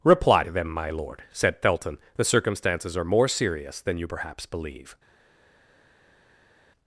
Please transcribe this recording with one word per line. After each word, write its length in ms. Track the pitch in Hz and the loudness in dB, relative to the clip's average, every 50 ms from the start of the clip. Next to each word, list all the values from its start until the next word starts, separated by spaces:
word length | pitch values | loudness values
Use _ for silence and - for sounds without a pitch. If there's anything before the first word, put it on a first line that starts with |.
| _ | _
"Reply 400 | 151 180 180 - 139 107 85 78 | 6 6 6 6 4 4 4 4
to 80 | 82 | 0
them, 180 | 82 90 82 82 | -4 -4 -4 -4
my 200 | 80 82 80 78 | -6 -6 -6 -6
Lord," 320 | 78 80 76 65 67 - - _ - | -6 -6 -8 -10 -12 -16 -20 _ -6
said 280 | - - 95 - - | 0 0 0 0 2
Felton; 360 | - 101 87 - - 82 71 - _ _ _ | 2 2 2 2 -2 -8 -10 -10 _ _ _
"the 80 | - 110 | -2 0
circumstances 720 | - - 117 - 110 101 - - 95 87 85 - 92 82 | 2 2 2 2 2 -4 0 -2 -2 -2 -2 -6 -6 -4
are 80 | 90 85 | -4 0
more 240 | 87 98 113 127 | 2 4 4 4
serious 540 | 131 - - 123 95 82 76 71 69 - - | 2 0 -2 -2 -2 -2 -4 -8 -12 -14 -8
than 160 | - 101 87 | -6 -6 -4
you 100 | 85 85 | -4 -6
perhaps 400 | 80 85 82 - 80 - - - | -6 -8 -8 -8 -10 -12 -14 -12
believe." 500 | _ - 85 80 76 67 - - - - _ _ _ _ _ _ _ _ _ _ _ _ _ _ _ _ _ _ _ _ _ _ _ _ _ _ _ _ _ _ _ _ _ _ _ _ _ _ | _ -8 -8 -8 -8 -10 -14 -18 -20 -20 _ _ _ _ _ _ _ _ _ _ _ _ _ _ _ _ _ _ _ _ _ _ _ _ _ _ _ _ _ _ _ _ _ _ _ _ _ _